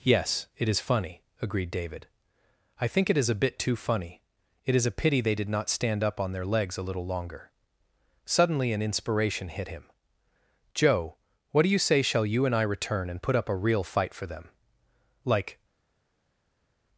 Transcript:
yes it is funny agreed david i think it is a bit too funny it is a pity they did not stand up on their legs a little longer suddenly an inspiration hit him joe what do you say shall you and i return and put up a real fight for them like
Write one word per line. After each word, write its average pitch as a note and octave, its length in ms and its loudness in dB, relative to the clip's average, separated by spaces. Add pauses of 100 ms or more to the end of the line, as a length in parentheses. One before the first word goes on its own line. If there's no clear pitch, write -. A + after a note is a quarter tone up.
yes - 460 2 (100)
it A2+ 100 0
is G#2+ 120 2
funny F2+ 420 -2 (220)
agreed G2 260 -2
david E2+ 380 -8 (720)
i B2 80 -2
think F#3+ 240 0
it D#3+ 60 2
is A#2+ 120 2
a G#2+ 120 0
bit C3 180 0
too B2 160 0
funny F#2+ 480 -4 (420)
it B2+ 100 2
is A#2+ 120 2
a A2+ 100 -4
pity C#3+ 240 2
they A2 140 0
did G#2 140 -4
not G#2+ 200 -2
stand G#2+ 340 0
up G#2+ 160 -2
on F#2+ 120 -2
their F#2 140 -4
legs G2+ 320 0
a G2 60 -6
little F#2 220 -4
longer F2 460 -6 (760)
suddenly D3 480 2
an G#2 80 0
inspiration G#2+ 680 -2
hit F#2+ 180 -6
him D2 220 -12 (840)
joe G2+ 440 2 (340)
what D3+ 120 6
do F#3 60 4
you G3 100 2
say C#3+ 220 4
shall A#2 240 0
you A#2 200 2
and B2 100 2
i A2 80 2
return G2+ 460 -2
and F2 120 -6
put C3 140 0
up A#2 140 0
a G#2 60 0
real G2+ 280 2
fight F#2+ 300 0
for - 120 -10
them E2 240 -12 (760)
like A2 360 0 (1400)